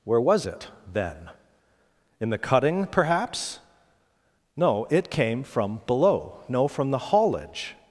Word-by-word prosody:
Where 115 +2 +3
was 125 - +4
it, - - -10 0.2
then? - - -5 0.9
In 110 - -3
the 110 - -1
cutting, 145 - +2
perhaps. 175 -2 0 1.0
No, - - +2
it - - +2
came 115 +3 0
from 110 -5 -3
below; 175 +11 +2
no, 130 +2 +2
from 140 -1 -3
the 135 - +2
haulage. 205 +11 0
130 Hz, 130 wpm, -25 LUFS, 115-170 Hz, 1.0 s, was